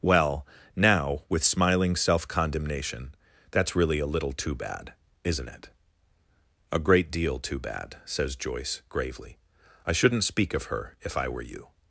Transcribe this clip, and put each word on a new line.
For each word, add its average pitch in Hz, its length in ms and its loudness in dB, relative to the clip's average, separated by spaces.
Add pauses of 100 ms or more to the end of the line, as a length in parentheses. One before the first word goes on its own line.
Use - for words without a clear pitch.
well 78 460 4 (280)
now," 82 540 2
with 80 140 2
smiling 92 520 4
self 85 320 2
condemnation, 73 840 -4 (380)
"that's - 240 0
really 80 240 4
a 73 80 -2
little 73 260 -2
too 71 220 -4
bad; 50 380 -10 (300)
isn't 65 240 -2
it?" - 220 -16 (1000)
"A 80 80 0
great 85 320 4
deal 76 280 -2
too 69 200 -6
bad," 53 460 -10
says 67 300 -4
Joyce, 62 540 -6
gravely. 64 480 -6 (480)
"I - 60 0
shouldn't 120 340 4
speak - 280 0
of 73 120 -2
her - 360 -6
if - 160 -6
I 65 100 -2
were 62 160 -6
you." 50 280 -14 (180)